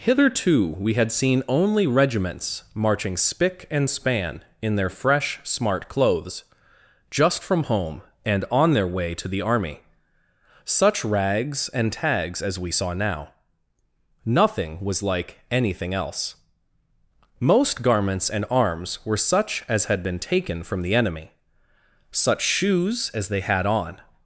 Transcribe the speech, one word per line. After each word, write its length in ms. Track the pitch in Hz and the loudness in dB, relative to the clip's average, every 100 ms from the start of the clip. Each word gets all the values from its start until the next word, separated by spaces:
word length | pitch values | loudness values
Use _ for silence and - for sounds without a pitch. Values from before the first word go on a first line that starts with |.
Hitherto 680 | - 254 277 - 185 143 87 | 2 4 4 4 2 4 2
we 260 | 82 104 | 0 0
had 160 | 117 113 | 2 0
seen 320 | - 131 127 - | 2 2 2 2
only 380 | 135 202 214 | 0 2 2
regiments 760 | 175 123 139 113 90 69 - - - | 2 4 2 2 -2 -4 -8 -10 -12
marching 420 | 107 107 101 98 | -2 0 2 -2
spick 520 | 90 - - 180 180 - | -2 -2 0 -2 -2 -6
and 180 | 151 139 | -2 -2
span 560 | - 131 117 87 62 - _ | -2 -2 -2 -4 -8 -18 _
in 160 | 110 | -2
their 140 | 101 92 | 0 -2
fresh, 500 | - 127 143 - - | -2 0 0 -2 -8
smart 460 | - - 113 92 - | -8 -4 -2 -2 -4
clothes, 540 | - 123 85 85 - _ _ _ _ _ _ _ | 2 2 2 -2 -14 _ _ _ _ _ _ _
just 320 | - 165 - | 0 2 0
from 220 | - 175 | 0 0
home 360 | - 107 82 76 - _ | 2 0 -2 -8 -16 _
and 180 | 110 98 95 | -2 -2 0
on 240 | 127 165 | 2 4
their 140 | 127 90 | 4 2
way 260 | 92 85 | -2 -4
to 140 | 85 95 | -4 -4
the 160 | 98 | -2
army. 380 | 98 120 85 71 _ _ _ _ _ _ _ _ | 0 0 -2 -8 _ _ _ _ _ _ _ _
Such 400 | - - 202 208 | -6 2 2 2
rags 640 | 110 104 98 104 139 143 - | 0 0 2 0 -2 -6 -4
and 240 | 131 113 | 0 0
tags 480 | - 160 113 85 90 | 0 0 0 -2 -4
as 160 | 98 90 | -6 -4
we 140 | 90 | -4
saw 240 | 80 92 | -2 -2
now. 360 | 87 104 78 76 _ _ _ _ _ _ _ _ _ | 0 -2 -2 -8 _ _ _ _ _ _ _ _ _
Nothing 580 | 113 131 208 - 80 80 | 0 2 2 0 -6 -6
was 200 | 98 92 | -4 -2
like 380 | 98 92 87 - _ | 0 -2 -4 -14 _
anything 420 | 123 113 90 90 | 0 0 -2 -4
else. 420 | 95 73 - - - _ _ _ _ _ _ _ _ _ _ | -2 -4 -6 -10 -12 _ _ _ _ _ _ _ _ _ _
Most 440 | 127 226 269 - | 4 4 4 0
garments 440 | 123 107 98 95 - | 2 4 2 0 -2
and 160 | 104 101 | -4 0
arms 560 | 127 104 82 87 - | 2 2 0 -8 -8
were 180 | 110 107 | -4 -2
such 400 | - 185 - - - | 0 0 0 -6 -2
as 160 | 110 | -2
had 160 | - 101 | 0 0
been 160 | 90 90 | 0 -4
taken 460 | - 185 180 85 | -2 -2 -2 -6
from 180 | 85 95 | -4 -4
the 140 | 87 | 0
enemy. 340 | 113 110 80 78 _ _ _ _ _ _ _ _ | 2 2 -2 -12 _ _ _ _ _ _ _ _
Such 300 | - - 107 | -2 0 0
shoes 680 | - - 196 185 185 240 - | 0 0 2 2 0 -2 -4
as 160 | 110 98 | -4 -2
they 120 | 98 | -2
had 260 | 92 95 98 | 0 0 2
on. 340 | 110 82 85 - _ | 0 -2 -10 -20 _